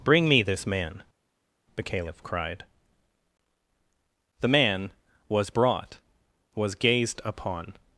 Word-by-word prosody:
"Bring 160 +4 +6
me 135 -5 +8
this 95 -2 -3
man," 95 -5 -4 0.7
the - - -6
caliph 85 -4 -7
cried. - - -6 1.8
The 120 - 0
man 100 -8 +4 0.4
Was 105 -1 0
brought, 120 +3 0 0.6
was 105 -2 -3
gazed 115 0 +2
upon. 95 -5 -8
105 Hz, 105 wpm, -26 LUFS, 95-120 Hz, 1.8 s, me